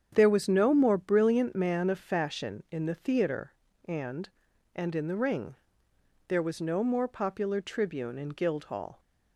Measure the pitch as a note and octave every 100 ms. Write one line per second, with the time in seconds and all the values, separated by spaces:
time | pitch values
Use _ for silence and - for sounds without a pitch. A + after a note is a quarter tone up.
0 | _ - G#3+ G#3 - F#3+ A3 D4 B3+ G3
1 | F#3+ G#3 A3 A#3 B3 F#3+ F3+ F3 F#3 F#3+
2 | - F3+ D3+ - A#2 G#2 - E3 D#3+ E3+
3 | - B3+ F3 A#2+ - _ _ _ - D#3+
4 | B2+ C3+ G3 _ _ _ _ - F3 E3
5 | D#3 F#3+ C4+ F3 G#2+ - _ _ _ _
6 | _ _ _ F3+ E3 D#3+ D#3+ F3 B3 B3
7 | B3 - G3 F#3+ G3+ G3+ - - G3+ D3
8 | A#2+ C3 D3 D3 F3 D3+ - G#2 - -
9 | _ _ _